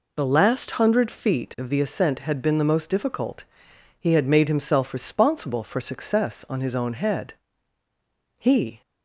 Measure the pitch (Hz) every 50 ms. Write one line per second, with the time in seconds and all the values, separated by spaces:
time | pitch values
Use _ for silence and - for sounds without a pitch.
0 | _ _ _ - 139 131 135 151 185 220 254 254 - - - - 226 220 226 247
1 | 240 214 - - - 220 170 123 120 - - - 131 120 139 139 143 135 - -
2 | 185 156 135 - - 160 151 135 120 156 151 156 147 151 156 160 160 - 190 202
3 | - 262 - - 120 - - - - _ _ _ _ _ - _ _ _ _ _
4 | - 170 165 156 135 131 151 151 156 139 156 147 - - 160 135 127 - - 131
5 | - - - - 220 285 320 302 - 135 113 117 110 - - 131 - - 127 -
6 | - - - 214 202 117 - - - - 131 131 131 131 117 127 120 120 117 113
7 | 180 220 190 120 104 - - _ _ _ _ _ _ _ _ _ _ _ _ _
8 | _ _ _ _ _ _ _ _ - 247 277 240 135 113 - - _ _ _ _